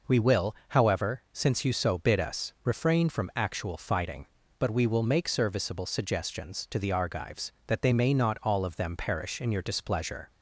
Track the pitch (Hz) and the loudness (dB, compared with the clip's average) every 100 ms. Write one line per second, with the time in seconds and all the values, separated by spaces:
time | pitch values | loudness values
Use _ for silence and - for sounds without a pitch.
0 | - 127 113 113 98 - _ 143 113 95 | 2 2 4 4 2 -6 _ 4 4 4
1 | 101 127 _ - 143 123 131 120 117 90 | 0 -4 _ -2 0 2 0 0 0 2
2 | - 101 85 - - _ 123 - 160 165 | 2 2 0 -6 -10 _ -4 0 2 2
3 | 165 - 92 - 104 - 101 85 - 95 | 2 0 -4 -2 -4 -4 -6 -8 -2 -2
4 | 82 73 71 _ _ _ 123 113 120 113 | -2 -8 -14 _ _ _ -2 2 2 2
5 | 113 151 - - 107 95 - 90 90 - | 2 0 0 0 0 0 -6 -6 -4 -4
6 | 101 87 - - 78 - - 107 98 92 | -2 -4 -4 -8 -8 -10 -6 -2 0 0
7 | 87 92 - - - _ - 113 131 120 | 0 -4 -10 -10 -12 _ -2 2 4 4
8 | 123 139 117 107 110 101 92 - 85 85 | 4 4 2 0 0 0 0 -2 -4 -4
9 | - 82 85 - 120 101 92 - - 90 | -2 -4 -4 -4 -2 -2 -2 -6 -2 -2
10 | 80 73 - _ | -2 -8 -12 _